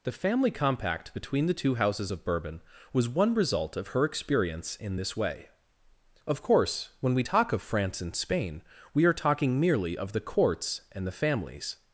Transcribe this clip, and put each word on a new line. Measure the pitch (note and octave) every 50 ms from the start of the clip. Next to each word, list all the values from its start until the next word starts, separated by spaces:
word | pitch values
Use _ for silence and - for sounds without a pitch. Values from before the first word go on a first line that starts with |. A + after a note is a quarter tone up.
| _
The | B2+
family | A2+ - - F#3+ A#3 B3+ C4+ A#3+
compact | - - D3 C3+ C#3 - - F2+ E2 - - - -
between | - - - - C#3 D3+
the | F3 F3+
two | - - C3+ B2+
Houses | A2+ G#2+ G#2 G#2 - G#2 F2+
of | G2 E2+
Bourbon | - - E2+ E2+ D#2 D#2 D#2 E2 - - - - - -
was | - C3 A#2+ A#2
one | B2 D#3+ G3+ A3+ A#3
result | A3+ F#3 C3+ G#2+ E2 D#2+ - -
of | F2+ G2 -
her | - B2+ C#3+
experience | D3+ - - - - C#3+ A#2+ F#2+ E2+ D#2+ E2 - - -
in | - - G2+ F#2+
this | F#2 F#2+ - -
way. | A2 G#2+ F2 C#2+ - - - _ _ _ _ _ _ _ - - _ _ _ _ _ _
Of | - D3 - -
course, | - A#3 D3+ F#2+ - - - - - _ _
when | - B2+ B2+
we | B2+
talk | B2 - - G#3+ A#3 A#3
of | - G2
France | - - - G#2+ G2 F#2+ - -
and | F2+ E2+ -
Spain, | - - - F#3 F3+ A#2 F2 D2+ D2+ - - - - - -
we | _ C#3+ E3
are | F3
talking | E3 - - D3+ D3 - D3+ C3 B2 C3+
merely | D#3+ F3+ D#3 A2 F2+ E2+ F2
of | - G2 F#2+
the | G#2 A2+
Courts | - - - G#3 F3 G#2+ E2 - - - - - - _
and | - G2 F#2
the | F#2 F2+ -
families. | D3+ D3+ C#3+ A2+ E2 B1 B1+ D2 - - - _ _ _